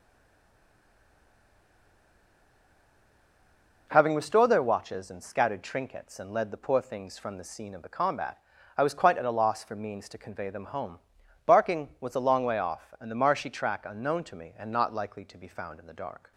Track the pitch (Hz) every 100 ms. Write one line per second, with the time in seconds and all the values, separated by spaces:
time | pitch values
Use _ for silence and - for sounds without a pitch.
0 | _ _ _ _ _ _ _ _ _ _
1 | _ _ _ _ _ _ _ _ _ _
2 | _ _ _ _ _ _ _ _ _ _
3 | _ _ _ _ _ _ _ _ _ 151
4 | 151 151 - 214 240 208 120 98 - 95
5 | 95 92 - - 117 101 - 135 131 -
6 | - - 95 110 107 101 - 131 - 104
7 | 95 - 110 95 87 - 104 92 78 -
8 | 180 127 71 - _ _ - - 143 -
9 | 180 - 123 113 110 107 - 104 107 101
10 | - - - 104 98 101 98 139 110 85
11 | _ _ _ _ - 185 214 165 143 -
12 | 127 135 127 131 123 110 90 80 - -
13 | 117 113 135 143 135 - 123 101 - 104
14 | 131 170 160 90 82 98 107 117 117 110
15 | 104 - 95 92 90 - 87 78 85 80
16 | 92 - _